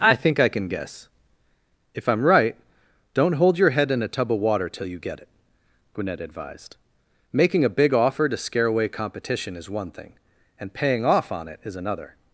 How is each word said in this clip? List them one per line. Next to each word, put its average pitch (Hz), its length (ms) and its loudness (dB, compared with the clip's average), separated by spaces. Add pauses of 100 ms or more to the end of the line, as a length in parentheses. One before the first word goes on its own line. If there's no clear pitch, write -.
"I 131 120 6
think 151 240 2
I 123 100 6
can 101 180 -4
guess. 82 420 -8 (840)
If - 160 -2
I'm 113 140 2
right, 143 320 4 (560)
don't 160 220 2
hold 170 240 4
your 185 120 6
head 139 200 0
in 127 120 0
a 107 60 -4
tub 120 240 -2
of 110 60 0
water 101 320 0
till - 160 -10
you 90 120 -8
get 80 220 -8
it," - 80 -20 (640)
Gwinnett 92 300 -6
advised. 76 540 -12 (580)
"Making 160 320 4
a 110 40 2
big 139 220 2
offer 131 340 2
to 127 120 -2
scare - 260 -2
away 110 240 0
competition 107 720 -8
is 82 100 -14
one 98 220 -6
thing, - 240 -18 (440)
and 98 140 -10
paying 127 320 0
off 170 260 2
on 82 180 -6
it 78 160 -16
is 95 120 -10
another. 90 400 -8 (180)